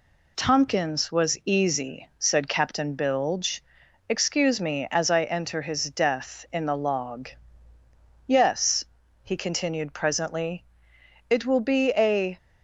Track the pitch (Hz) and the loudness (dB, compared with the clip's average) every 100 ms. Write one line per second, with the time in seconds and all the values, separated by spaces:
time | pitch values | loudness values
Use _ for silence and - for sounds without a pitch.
0 | _ _ _ - - 269 269 196 165 151 | _ _ _ -4 4 4 4 2 0 -4
1 | - 165 160 - - 196 190 147 131 - | -2 0 0 0 0 2 2 0 -6 -10
2 | - _ - 151 143 156 151 - 147 139 | -18 _ 0 0 0 -2 -2 -2 -6 -2
3 | 143 135 143 185 180 - _ _ _ _ | -2 0 -2 -2 -4 -6 _ _ _ _
4 | - 226 - 294 277 220 165 143 - 170 | -6 -2 0 2 2 2 -2 -2 0 0
5 | 165 165 160 170 165 160 151 147 151 - | 2 2 2 -4 -4 -6 -4 -6 -6 0
6 | 151 127 - - - 170 151 143 143 135 | 0 0 -8 -18 -6 -4 -2 -2 -2 -2
7 | 123 120 131 - - - - - _ _ | -4 -10 -14 -18 -20 -20 -20 -20 _ _
8 | _ _ - 262 196 - - - - _ | _ _ 2 4 4 2 -2 -2 -6 _
9 | _ _ - 180 180 170 175 160 151 - | _ _ -6 -4 -4 -4 -4 -4 -6 -2
10 | 156 151 160 165 165 175 - _ _ - | -2 -2 -4 -4 -6 -8 -14 _ _ -20
11 | - _ _ 240 240 262 226 269 262 208 | -20 _ _ 0 4 2 4 2 4 4
12 | 220 208 185 185 _ _ | 4 2 0 -6 _ _